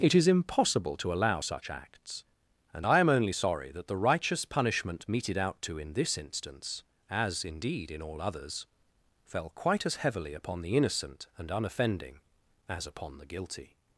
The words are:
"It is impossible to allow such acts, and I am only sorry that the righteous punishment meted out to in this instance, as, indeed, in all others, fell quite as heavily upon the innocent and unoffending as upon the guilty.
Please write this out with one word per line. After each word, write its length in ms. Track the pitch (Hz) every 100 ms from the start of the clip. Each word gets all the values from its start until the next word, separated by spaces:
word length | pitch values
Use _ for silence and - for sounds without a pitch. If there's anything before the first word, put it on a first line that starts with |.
"It 140 | 202
is 120 | 180 170
impossible 680 | 185 - - - - 82 73
to 160 | 90
allow 300 | 87 110 85
such 280 | - 69 -
acts, 540 | 67 65 - - - _ _ _ _ _
and 140 | -
I 140 | 95 160
am 100 | 175
only 240 | 135 104
sorry 400 | 90 95 80 67
that 160 | 82 -
the 100 | 95
righteous 480 | 113 165 - 175
punishment 640 | - 135 120 - 90 87 -
meted 300 | 90 - 95
out 240 | 95 -
to 160 | - 80
in 160 | 76
this 240 | 78 160 -
instance, 640 | 73 - - 69 - - _ _ _
as, 360 | 101 110 85
indeed, 480 | 90 78 120 165 78
in 100 | 78
all 180 | 78 78
others, 460 | 95 78 71 - - _ _ _ _ _
fell 260 | _ 95 82
quite 360 | - 165 208 165
as 100 | -
heavily 380 | 147 98 76
upon 280 | 73 - 87
the 140 | 82 127
innocent 520 | 127 - 73 67 - -
and 140 | 80
unoffending 640 | 98 107 - 120 95 65 69 _ _ _ _ -
as 200 | 85 73
upon 300 | - 78 69
the 80 | 76
guilty. 500 | 85 90 - 65 _ _